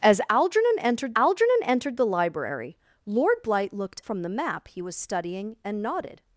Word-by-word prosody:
As 210 Hz, -1 st, +8 dB
Algernon 435 Hz, +7 st, +4 dB
entered 240 Hz, -1 st, -1 dB
Algernon 455 Hz, +7 st, +5 dB
entered 250 Hz, -1 st, 0 dB
the 255 Hz, -, +4 dB
library, 170 Hz, -6 st, -2 dB, 0.3 s
Lord 255 Hz, -, +3 dB
Blight 200 Hz, -2 st, 0 dB
looked 200 Hz, -2 st, -8 dB
from 215 Hz, -5 st, -6 dB
the 170 Hz, -, -5 dB
map 195 Hz, -, -4 dB
he 185 Hz, -, -11 dB
was 180 Hz, -1 st, -8 dB
studying 190 Hz, +5 st, -5 dB
and 205 Hz, +1 st, -5 dB
nodded. 245 Hz, +11 st, -5 dB
215 Hz, 170 wpm, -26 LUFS, 190-290 Hz, 0.3 s, As